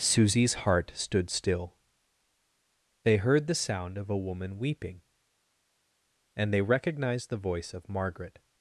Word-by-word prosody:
Susie's 120 +2 +6
heart 90 -4 +1
stood 90 -3 -1
still. 90 -2 -2 1.3
They 110 -2 +6
heard 140 +8 +4
the 170 - 0
sound 100 - -2
of 100 +1 -9
a 100 - 0
woman 95 0 -7
weeping, 100 - -5 1.3
and 105 0 -1
they 100 - +4
recognized 125 - 0
the 120 - -2
voice 90 -4 -5
of 90 +1 -13
Margaret. 95 -2 -6
100 Hz, 130 wpm, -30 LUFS, 90-120 Hz, 1.3 s, Susie's